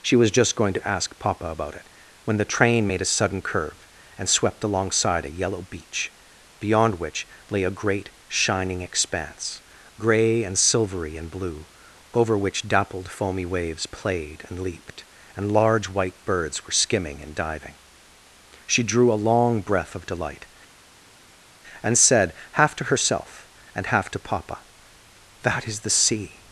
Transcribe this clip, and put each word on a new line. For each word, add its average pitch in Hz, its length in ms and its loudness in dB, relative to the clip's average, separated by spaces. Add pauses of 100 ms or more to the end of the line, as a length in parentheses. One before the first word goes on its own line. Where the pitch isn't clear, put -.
She - 140 2
was 117 160 6
just 117 240 4
going 101 180 2
to - 140 -4
ask 98 320 -4
papa 87 260 -4
about 80 300 -8
it - 120 -18 (380)
when 107 120 0
the 104 80 0
train 117 440 4
made 92 140 -2
a - 140 -2
sudden 95 260 0
curve - 480 -6 (280)
and 95 120 -6
swept - 340 0
alongside 95 640 0
a 73 100 -12
yellow 90 280 -6
beach, - 500 -10 (460)
beyond 107 380 2
which 82 300 -8 (240)
lay 101 140 0
a 92 60 2
great 98 400 -4 (180)
shining 92 520 0
expanse, - 800 -6 (380)
gray 113 460 4
and 95 120 -4
silvery 92 600 0
and 82 140 -10
blue, 87 360 -8 (480)
over 113 240 4
which 98 280 -2
dappled 98 420 0
foamy 95 360 -4
waves 85 420 -4
played 80 600 -6
and 90 100 -10
leaped, 92 460 -10 (320)
and 101 160 -2
large 107 360 4
white 92 360 -4
birds 87 400 -2
were - 80 -8
skimming 76 480 -2
and 76 140 -14
diving. 80 420 -6 (880)
She - 160 2
drew 117 300 6
a 107 100 2
long 117 400 4
breath 92 320 0
of 90 120 -10
delight, 80 400 -8 (1400)
and 117 140 4
said, 98 360 6 (180)
half 151 240 4
to 135 100 -6
herself - 640 -2 (260)
and 98 140 -6
half 104 240 0
to 98 80 -6
papa, - 400 -6 (840)
"That 107 240 0
is 104 140 -8
the 107 100 -4
sea!" - 600 -2